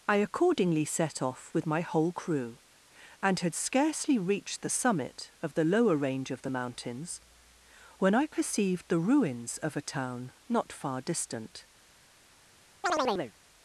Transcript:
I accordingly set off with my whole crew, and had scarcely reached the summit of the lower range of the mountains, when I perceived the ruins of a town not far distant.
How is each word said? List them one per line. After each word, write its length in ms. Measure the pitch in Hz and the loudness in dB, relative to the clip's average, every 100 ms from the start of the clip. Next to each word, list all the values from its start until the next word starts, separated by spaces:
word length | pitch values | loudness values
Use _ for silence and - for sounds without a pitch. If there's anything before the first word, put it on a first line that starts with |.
| - | 2
I 100 | 208 | 2
accordingly 680 | 208 - 349 320 180 156 | 2 2 4 4 4 2
set 360 | 151 - 160 - | 0 0 -2 0
off 320 | 135 160 - | -4 -4 -4
with 120 | 170 | -2
my 160 | 156 156 | 0 -2
whole 300 | 170 165 165 | 0 2 0
crew, 480 | 170 - 151 120 120 - - _ - - - | -2 -2 -2 -2 -10 -20 -20 _ -20 -20 -2
and 180 | 196 185 | 0 0
had 160 | 175 | -2
scarcely 640 | - - 262 311 - - 247 | -2 0 2 2 0 0 2
reached 440 | 180 202 - - | 2 -2 -2 -8
the 80 | - | -4
summit 600 | - 254 180 120 - - - | 0 2 0 -2 -8 -16 -8
of 120 | 156 | -4
the 120 | - | 0
lower 300 | 156 208 240 | 2 4 4
range 360 | 151 139 135 131 | 4 2 -2 -4
of 100 | 131 | -6
the 80 | 139 | -4
mountains, 760 | 131 123 120 135 120 170 - - - - - - - - - | -4 -4 -8 -8 -8 -10 -12 -16 -20 -20 -20 -20 -20 -20 0
when 160 | 190 | 4
I 120 | 220 302 | 4 2
perceived 600 | - - - 196 180 - | -2 -2 2 2 0 0
the 100 | 170 | 0
ruins 580 | 175 285 185 120 117 - | 4 4 4 -2 -8 -6
of 160 | 123 | -4
a 60 | 143 | -4
town 520 | - 147 127 123 127 - - | -6 -6 -4 -6 -10 -14 -2
not 240 | 233 - | -2 -2
far 300 | - 147 131 | -6 -6 -4
distant. 640 | 127 170 - 117 110 - - - - - - - - - - - - - 359 311 254 190 123 - _ _ | -4 -4 -4 -8 -10 -16 -20 -20 -20 -20 -20 -20 -20 -20 -20 -20 -20 -6 -2 0 2 0 -4 -10 _ _